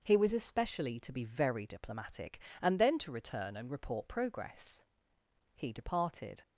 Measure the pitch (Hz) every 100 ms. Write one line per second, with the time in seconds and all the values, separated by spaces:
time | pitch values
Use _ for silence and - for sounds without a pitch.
0 | - 208 208 226 - - 233 - 139 117
1 | - 131 113 120 139 113 104 - - 110
2 | - - 82 - - - 180 185 233 311
3 | - 117 - 113 98 104 123 139 - 113
4 | - - 247 - - - - - _ _
5 | _ _ _ _ _ _ 127 110 - 175
6 | 170 - 104 - _